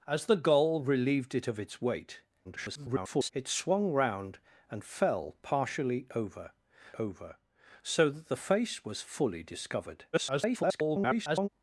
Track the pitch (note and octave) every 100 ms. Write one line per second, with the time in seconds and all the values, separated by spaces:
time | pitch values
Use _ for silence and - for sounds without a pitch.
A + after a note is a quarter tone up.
0 | - D3+ - G3+ D3+ C#3+ D#3+ D#3+ C3+ C3
1 | B2 C#3 B2+ C3 - G#2+ G2+ - A#2+ F#2+
2 | - - _ _ F#2+ - - D3 C3+ B2
3 | F#2 - - C#3 C3 - - G3 G3+ C#3
4 | C3 G2 G2 - _ - _ A2+ - -
5 | F#3 G2+ D2+ - - C#3 B2 - C3 B2
6 | B2+ A#2+ G#2 F#2+ F2+ _ _ _ - -
7 | A2 F2+ F2 - _ _ - - - -
8 | D#3 D3 D#3+ B2 - G3+ A#3 - G#2+ G#2+
9 | - - C3 E2 D#2+ E2 - A2 D#2+ D#2+
10 | - - - C#3+ A3 B3 E3+ - D#3 D#3
11 | G3 A3+ D3 E3 G3+ _